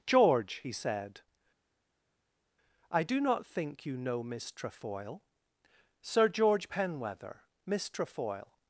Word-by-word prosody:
"George," 210 - +6
he - - -6
said, 100 -1 -4 1.7
"I 170 - +4
do 260 +11 0
not 255 -4 +2
think 150 -5 -6
you 135 -4 -5
know 125 -2 -3
Miss 120 -1 -7
Trefoil. 100 - -9 0.8
Sir 225 -2 +5
George 210 -3 +4
Penwether; 150 - -5 0.3
Miss 205 0 -1
Trefoil." - - -5
155 Hz, 110 wpm, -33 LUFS, -, 1.7 s, George